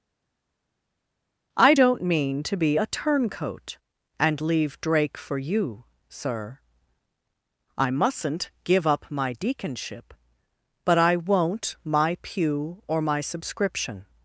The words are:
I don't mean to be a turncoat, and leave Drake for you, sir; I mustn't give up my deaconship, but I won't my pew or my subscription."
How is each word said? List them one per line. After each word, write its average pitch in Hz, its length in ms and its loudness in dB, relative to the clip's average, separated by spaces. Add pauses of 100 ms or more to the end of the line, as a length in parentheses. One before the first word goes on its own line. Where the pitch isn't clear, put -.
(1600)
I 277 180 8
don't 254 300 4
mean 147 400 0
to 196 140 -4
be 156 220 2
a 196 100 2
turncoat, 226 920 -4 (400)
and 151 240 0
leave 156 380 0
Drake 156 380 0
for - 200 -6
you, 139 460 -4 (240)
sir; 117 520 -8 (1200)
I 131 120 0
mustn't 160 600 -2 (140)
give 175 220 2
up 147 240 0
my 135 240 -2
deaconship, 143 800 -8 (720)
but 170 140 4
I 170 180 4
won't 175 680 0
my 156 380 0
pew 156 680 -2
or 160 140 0
my 147 180 0
subscription." 147 840 -6 (180)